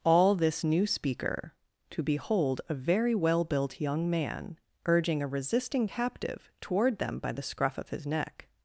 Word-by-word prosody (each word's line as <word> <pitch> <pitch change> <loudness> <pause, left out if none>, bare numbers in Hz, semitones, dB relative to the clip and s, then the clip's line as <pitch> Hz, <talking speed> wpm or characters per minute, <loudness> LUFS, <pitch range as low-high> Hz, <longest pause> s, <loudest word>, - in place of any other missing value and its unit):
All 175 +4 +7
this 160 -3 +1
new 165 +6 +3
speaker, 140 - -2 0.3
to - - -4
behold 150 - +1
a 155 - -1
very 210 - +2
well 165 -2 +3
built 140 -3 -2
young 150 +4 0
man 170 +1 -3 0.3
urging 170 -3 +3
a - - -2
resisting 230 - 0
captive 240 +4 -4
toward 215 +5 +1
them - - -3
by - - -3
the 140 - -6
scruff 135 +1 -1
of - - -7
his 150 - -6
neck. 155 +1 -4
165 Hz, 165 wpm, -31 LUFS, 145-200 Hz, 0.3 s, All